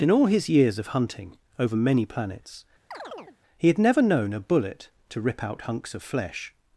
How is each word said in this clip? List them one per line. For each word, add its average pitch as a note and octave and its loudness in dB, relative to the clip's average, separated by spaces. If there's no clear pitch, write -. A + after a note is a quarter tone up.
In D3 2
all B3+ 6
his G3+ 2
years B2+ 4
of G#2+ -8
hunting, A2+ -4
over A#2 0
many A#2 2
planets, - -10
he E3 2
had E3+ 4
never B3 4
known B2 2
a G#2 -6
bullet G#2 -2
to A2+ -8
rip A#2 -4
out G#2+ -8
hunks - -8
of A2+ -12
flesh. - -8